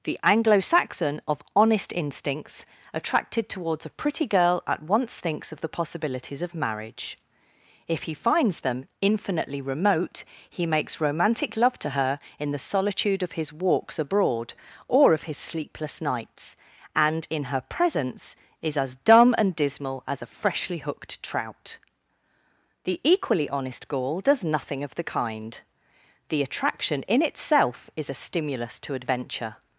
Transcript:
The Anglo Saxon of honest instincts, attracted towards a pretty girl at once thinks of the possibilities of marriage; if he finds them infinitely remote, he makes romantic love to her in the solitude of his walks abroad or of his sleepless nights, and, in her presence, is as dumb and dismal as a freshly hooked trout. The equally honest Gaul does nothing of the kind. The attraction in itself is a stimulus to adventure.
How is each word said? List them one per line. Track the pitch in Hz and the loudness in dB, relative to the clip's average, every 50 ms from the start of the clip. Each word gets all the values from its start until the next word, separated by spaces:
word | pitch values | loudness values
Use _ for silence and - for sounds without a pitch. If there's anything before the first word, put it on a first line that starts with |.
| _ | _
The | - 147 - - | -6 -6 0 2
Anglo | 170 202 226 220 220 214 196 | 4 4 6 6 6 6 6
Saxon | 185 - 330 349 294 - - - 175 143 147 156 _ | 6 4 4 4 2 2 -4 -2 -2 -2 -2 -2 _
of | - 147 - - _ _ | -4 -4 -4 -4 _ _
honest | 202 220 220 220 202 - - - | 6 6 6 6 2 0 -4 -4
instincts, | 175 151 143 131 - - 151 135 156 - - - - - _ - _ - - | -4 -2 -4 -6 -4 -4 -4 -4 -4 -8 -12 -16 -16 -16 _ -20 _ -20 -8
attracted | - - - - - 240 - - - 226 226 | -8 -6 -4 0 0 0 0 0 -4 -4 -2
towards | - - 190 175 165 160 151 - | -2 -8 -4 -2 -2 -2 -2 -4
a | 156 _ | -12 _
pretty | - - 196 - - 311 | -4 -4 -4 -2 -2 -2
girl | 214 - 185 175 175 180 - - | 2 4 4 6 4 4 2 0
at | - 143 - | -4 -4 -4
once | 156 156 190 233 254 214 - - | 0 0 2 2 2 -2 -6 -4
thinks | - 165 156 - - - | -4 -4 -4 -4 -6 -10
of | 156 - | -8 -8
the | - 156 | -8 -6
possibilities | - - 165 - - 160 160 139 127 127 - - 143 135 | -4 -4 -4 -4 -4 -4 -4 -4 -4 -4 -6 -8 -6 -6
of | 170 170 - | -6 -6 -4
marriage; | 165 143 113 107 107 107 113 110 - - - - _ _ _ _ _ _ _ _ _ _ _ _ _ _ | -2 -2 -2 -2 -4 -8 -10 -12 -12 -12 -12 -12 _ _ _ _ _ _ _ _ _ _ _ _ _ _
if | - 165 151 - | -2 -2 -2 -2
he | 160 151 | -8 -8
finds | - - 233 269 339 294 214 165 - | 0 2 2 4 4 4 2 0 0
them | - 135 120 127 139 _ _ _ | -2 -2 -2 -2 -6 _ _ _
infinitely | - 202 214 208 - - 185 165 - - 139 139 | 0 2 2 0 -2 -2 -2 -2 -2 -2 -6 -6
remote, | 131 135 135 147 185 208 180 160 156 - - - - - - - - _ | -4 -4 -2 2 2 2 4 2 0 -2 -6 -10 -10 -10 -20 -20 -20 _
he | - - 175 | -6 -4 -2
makes | 165 160 156 - - - - | 0 0 0 0 -2 -4 0
romantic | 160 147 147 160 175 214 233 - 302 240 - | 0 0 2 2 2 2 2 0 -2 -4 0
love | 220 233 254 - | 2 2 2 2
to | - - 151 | 0 -6 -2
her | 127 139 135 131 139 147 - - - _ | 0 0 0 0 0 -4 -8 -20 -8 _
in | 147 147 | -2 -2
the | 143 139 - | -2 -4 -4
solitude | - - 196 190 208 190 - - 208 196 180 | 0 0 0 0 0 -2 0 0 0 0 0
of | 185 170 - | -2 -4 -2
his | 170 160 - 151 | -4 -4 -4 -4
walks | 156 180 185 151 131 - - - - | -2 2 2 2 2 0 -4 -4 -4
abroad | 151 139 196 208 196 147 120 113 117 - - - - - - - - | -2 0 2 2 4 4 2 0 -4 -8 -12 -20 -20 -20 -20 -20 -4
or | - - 277 302 214 160 | 2 6 6 8 8 6
of | 151 - - | 4 0 -6
his | 147 | -6
sleepless | - - - - 165 147 - _ - 156 147 - - | -6 -6 -6 -6 -6 -6 -8 _ -8 -8 -8 -6 -4
nights, | 165 147 127 117 110 _ _ - - - - _ - - - - - - _ | -2 -2 -2 -2 -6 _ _ -16 -14 -14 -16 _ -20 -20 -20 -20 -20 -4 _
and, | 151 151 156 160 160 156 _ | 2 2 2 2 -2 -4 _
in | 160 156 139 123 | -4 -4 -2 -2
her | 135 131 | -4 -4
presence, | - _ - - 349 339 - 170 127 127 - - - - - _ _ _ _ _ | -4 _ -2 0 0 2 2 0 -2 -2 -4 -8 -10 -12 -12 _ _ _ _ _
is | - 160 147 | -6 -2 -2
as | 151 135 127 127 | 0 -2 -2 -6
dumb | _ _ - 226 233 240 247 240 | _ _ 8 10 10 10 8 6
and | - 214 190 160 | 4 2 0 2
dismal | - 147 139 - - 143 135 135 127 _ | 2 0 0 0 -4 -6 -6 -6 -6 _
as | - 139 - | -6 -6 -6
a | - - | -6 -12
freshly | - - - 156 - - - - 180 | -12 -4 -4 -2 -2 -2 -6 -4 -6
hooked | 156 - 147 - _ - - - - | -6 -6 -6 -8 _ -10 -14 -14 -12
trout. | - - - 131 113 113 - _ _ - - - _ _ _ _ _ _ _ _ _ _ _ _ _ _ _ _ _ _ _ _ _ | -10 -6 -6 -6 -6 -6 -12 _ _ -14 -14 -14 _ _ _ _ _ _ _ _ _ _ _ _ _ _ _ _ _ _ _ _ _
The | 185 185 - - | -4 -4 0 4
equally | 285 359 - - - 226 165 147 - | 2 2 2 2 0 0 0 0 -2
honest | - 139 131 131 127 - - _ | -2 -4 -4 -6 -8 -10 -8 _
Gaul | 147 135 127 131 156 185 | -4 -2 -2 -2 -4 0
does | 196 277 285 247 190 | 2 2 2 2 2
nothing | 160 156 147 - - 147 135 | 0 -2 -2 -2 -4 -6 -6
of | 143 143 - | -6 -6 -6
the | - 165 | -8 -8
kind. | - - 147 123 113 110 110 110 113 - - _ _ _ _ _ _ _ _ _ _ _ _ _ _ | -4 -2 -2 -2 -2 -4 -6 -10 -10 -12 -14 _ _ _ _ _ _ _ _ _ _ _ _ _ _
The | 165 143 | -2 -2
attraction | 139 - - - - - - - - - 151 139 | -2 -2 -4 -2 -2 -2 -2 -2 -4 -2 -2 -4
in | - - 220 262 | 0 0 2 2
itself | 330 - _ - - - 302 277 160 123 123 - - - _ | 2 0 _ -8 0 2 4 4 4 2 0 -8 -20 -12 _
is | - 147 | -8 -6
a | - 135 | -6 -6
stimulus | - - - - 170 156 147 139 120 120 117 - - | -8 -8 -4 -4 -2 -2 -2 -4 -4 -4 -6 -8 -10
to | - - 139 | -6 -6 -6
adventure. | 127 131 123 131 123 120 127 - - 123 110 104 - _ _ _ | -6 -2 -2 -2 -2 -4 -8 -6 -6 -6 -8 -8 -14 _ _ _